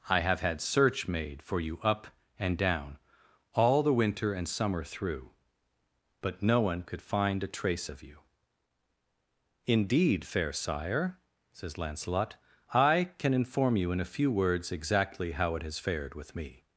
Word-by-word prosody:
I 95 -2 +5
have 90 -1 +1
had 80 -3 -1
search 135 -2 +3
made 75 -5 -4
for 90 +3 -3
you 80 0 -5
up 110 0 +1 0.3
and 90 -3 -1
down, 80 -7 -1 0.5
all 125 +6 +5
the 145 -1 +4
winter 105 -3 +1
and 90 -3 -5
summer 95 -7 -1
through, 65 -4 -6 0.9
but - - -5
no 115 +4 +5
one 90 -4 -1
could 90 - -10
find 100 -1 0
a - - -2
trace 85 -1 -3
of - - -13
you." - - -19 1.5
"Indeed, 120 - +3
fair - - -1
sire," 140 - -2 0.3
says - - -11
Lancelot, 75 -3 -3 0.4
"I 155 +8 +5
can 140 -3 +2
inform 125 -1 +2
you 90 -3 +1
in 90 - -1
a 90 - -2
few 135 +10 0
words 90 -4 +1
exactly 90 +1 0
how 85 -2 -1
it 80 - -6
has 80 +1 -6
fared 75 -6 -4
with - - -13
me. 70 -6 -10
95 Hz, 160 wpm, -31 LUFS, 85-115 Hz, 1.5 s, I